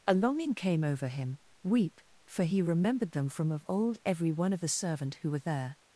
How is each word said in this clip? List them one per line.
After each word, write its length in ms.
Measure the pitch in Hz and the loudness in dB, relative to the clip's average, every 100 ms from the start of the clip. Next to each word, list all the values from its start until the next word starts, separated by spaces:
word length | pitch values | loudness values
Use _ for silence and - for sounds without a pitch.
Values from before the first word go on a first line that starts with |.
| - | 4
A 60 | |
longing 400 | 190 233 294 330 | 4 4 0 -2
came 280 | 226 185 165 | -2 0 2
over 240 | 151 139 131 | 2 0 -4
him 320 | 135 127 135 - - | -4 -6 -8 -14 -8
weep, 380 | 180 240 175 - _ - | 0 2 2 -4 _ -20
for 180 | - - | -10 -2
he 180 | 170 196 | 0 2
remembered 500 | 170 170 196 254 175 | 2 2 2 2 -2
them 180 | 147 139 | -2 -2
from 220 | - 156 | 0 -2
of 140 | 156 - | -2 -2
old 320 | 190 233 220 | 0 0 0
every 260 | - 165 165 | -2 0 0
one 220 | 156 185 | 0 0
of 80 | 185 | 0
the 80 | 160 | -2
servant 480 | - 180 151 139 | -2 -2 -2 -4
who 160 | - 156 | -4 -4
were 80 | 147 | -2
there. 380 | 165 143 131 143 _ | -2 -4 -4 -10 _